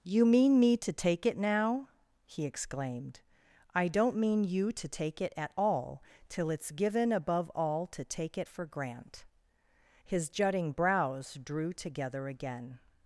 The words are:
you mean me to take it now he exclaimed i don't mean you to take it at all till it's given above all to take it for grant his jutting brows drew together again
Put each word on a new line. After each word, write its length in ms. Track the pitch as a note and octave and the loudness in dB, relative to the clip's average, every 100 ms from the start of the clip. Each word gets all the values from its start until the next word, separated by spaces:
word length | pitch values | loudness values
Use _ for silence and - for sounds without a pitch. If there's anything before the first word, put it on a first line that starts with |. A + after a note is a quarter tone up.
you 220 | F3 G#3+ | 2 6
mean 340 | A#3 B3 C4+ C4+ | 8 8 8 8
me 180 | A#3+ A#3 | 6 4
to 140 | - | 0
take 340 | D#3 F3+ F3 | 0 2 2
it 120 | A#3+ G3 | 0 0
now 500 | G3+ G#3 A3 B3+ C4+ _ _ _ | 0 0 0 -2 -6 _ _ _
he 200 | _ - | _ -6
exclaimed 760 | C#3+ - - C3 C3+ B2 C3 - _ _ _ _ _ | -6 -6 -8 -6 -6 -6 -10 -14 _ _ _ _ _
i 120 | F3+ F3+ | -2 0
don't 300 | F#3+ A#3+ A3 | 2 2 2
mean 260 | A3 G#3+ | 2 2
you 280 | G3 F#3 G3+ | 2 0 0
to 160 | - D#3+ | -2 -10
take 340 | - D#3 - | -4 -4 -2
it 120 | F#3+ - | -6 -4
at 160 | D3+ | -6
all 460 | - G#3 D3+ C3 C#3 - - - | 0 0 0 -4 -12 -18 -20 -10
till 220 | - D#3+ | -4 -2
it's 220 | D#3 - | -2 -6
given 400 | D3+ G#3 A3 A#3 | -2 0 2 2
above 380 | G#3 D3 E3+ E3+ | 0 0 -2 -2
all 340 | - D#3+ D#3 F3+ | -2 -2 -2 -4
to 160 | - | -10
take 340 | B2+ - D#3+ - | -8 -6 -6 -6
it 120 | F3 | -8
for 180 | - | -8
grant 600 | D#3+ - C3 A#2+ - - - _ _ _ _ _ _ _ | -10 -6 -8 -8 -16 -20 -20 _ _ _ _ _ _ _
his 240 | - F#3 D#3 | -4 -4 -2
jutting 440 | - G3 F#3+ E3 | 0 0 2 -2
brows 640 | C#3 F3 F#3+ C#3 C3+ C3 C#3 | 0 2 2 0 -4 -10 -14
drew 300 | B2+ D3+ E3 | -8 -4 -4
together 540 | - F3+ C3+ C3 C3+ C3+ | -6 -8 -6 -6 -6 -8
again 520 | C3 C3+ B2 A#2+ B2+ _ _ | -8 -8 -8 -10 -16 _ _